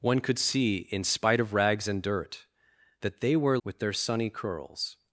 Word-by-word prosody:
One 125 +2 +3
could 130 -1 -1
see, 130 -5 +3
in 100 -2 -3
spite 110 +5 +3
of 110 -3 -1
rags 105 0 +3
and 100 -2 -3
dirt, 100 0 -4 0.5
that - - -6
they 130 +6 +3
were 140 -4 +3
with 100 -1 -10
their 105 -1 -2
sunny 115 +3 0
curls. - - -6
110 Hz, 185 wpm, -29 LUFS, 100-125 Hz, 0.5 s, One